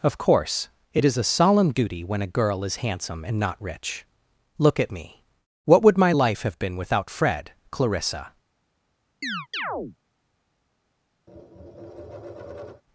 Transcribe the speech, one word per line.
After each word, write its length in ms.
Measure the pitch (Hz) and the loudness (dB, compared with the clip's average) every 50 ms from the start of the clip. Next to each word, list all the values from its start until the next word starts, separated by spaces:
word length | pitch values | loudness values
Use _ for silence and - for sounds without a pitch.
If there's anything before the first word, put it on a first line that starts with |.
| - | 0
"Of 140 | 147 - | 0 -2
course; 520 | - - - 156 95 78 - - - - - _ _ _ _ _ | 2 4 4 4 4 4 -2 -6 -8 -8 -10 _ _ _ _ _
it 120 | - 139 | 2 2
is 100 | 143 110 | 2 2
a 160 | 123 113 - | 2 -2 -2
solemn 400 | - - 170 185 208 208 196 160 | 2 4 4 4 6 4 4 2
duty 320 | 117 - 117 95 87 85 85 | 2 0 -2 -2 -4 -8 -6
when 200 | 90 104 101 101 | -4 -4 -4 -4
a 100 | 90 - | -2 -2
girl 300 | 123 113 104 101 95 98 | 0 0 0 0 -2 -4
is 140 | 95 - | -6 -4
handsome 460 | - - 117 92 95 - - 85 80 78 | -4 -4 -4 -4 -6 -8 -10 -10 -8 -6
and 140 | 92 113 | -4 -2
not 240 | 104 104 92 - _ | -2 -2 -2 -4 _
rich. 460 | 104 90 80 - - - - - - _ _ _ _ _ _ _ _ _ _ | -10 -10 -10 -8 -10 -10 -10 -10 -16 _ _ _ _ _ _ _ _ _ _
Look 220 | - 151 151 - - | 2 2 4 4 4
at 120 | 123 - | -4 -4
me: 320 | 107 85 78 - - _ _ _ _ _ _ _ _ _ _ | -4 -12 -12 -16 -20 _ _ _ _ _ _ _ _ _ _
what 180 | 147 160 214 220 | 6 6 8 8
would 140 | 214 185 | 6 6
my 140 | 190 185 175 | 8 4 4
life 340 | 170 143 127 117 101 - | 4 4 4 2 2 0
have 140 | - 110 - _ | -4 -6 -4 _
been 160 | - 95 90 | -6 -4 -4
without 340 | 90 90 - 123 104 95 - | -6 -2 0 0 -2 -2 -4
Fred, 400 | - - 165 131 85 73 - - - _ _ _ | -4 0 0 0 0 -2 -8 -14 -20 _ _ _
Clarissa? 600 | - - 135 113 98 82 - - - 73 69 - _ _ _ _ _ _ _ _ _ _ _ _ _ _ _ _ _ _ - - 1077 1077 1077 _ - 1077 1077 - 403 262 175 - - _ _ _ _ _ _ _ _ _ _ _ _ _ _ _ _ _ _ _ _ _ _ _ _ _ _ - - - - - - - - - - - - - - - - - - - - - - - - - - - - - - - _ _ | -2 -2 0 0 0 -2 -2 -4 -6 -8 -12 -14 _ _ _ _ _ _ _ _ _ _ _ _ _ _ _ _ _ _ -10 -8 -8 -8 -10 _ -10 -10 -8 -6 -6 -8 -8 -10 -14 _ _ _ _ _ _ _ _ _ _ _ _ _ _ _ _ _ _ _ _ _ _ _ _ _ _ -20 -20 -20 -20 -20 -20 -20 -20 -20 -20 -18 -18 -18 -16 -16 -16 -16 -16 -16 -16 -16 -16 -16 -16 -14 -14 -14 -14 -16 -16 -20 _ _